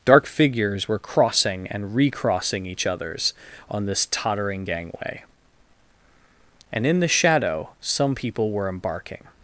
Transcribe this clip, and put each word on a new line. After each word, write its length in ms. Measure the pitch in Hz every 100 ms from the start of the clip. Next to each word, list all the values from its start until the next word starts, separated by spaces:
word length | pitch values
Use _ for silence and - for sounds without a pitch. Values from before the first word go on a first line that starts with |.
Dark 220 | - 143 -
figures 600 | - 151 117 104 98 -
were 120 | 107
crossing 680 | - - 117 - 110 92 92
and 240 | 104 101
recrossing 720 | 113 139 - 120 92 - 101 92
each 200 | 90 98
others 480 | 90 82 82 - - - - -
on 160 | 104 101
this 220 | 98 -
tottering 540 | - 113 104 101 98
gangway, 600 | 95 85 85 - - - - _ _ _ _ _ _ _ _ _ _ _ _ _ -
and 140 | 110 127
in 140 | 180
the 80 | 170
shadow 640 | - 170 156 104 78 - -
some 340 | - - 139
people 380 | 131 120 110 107
were 180 | 104 95
embarking. 560 | 92 90 85 - - - _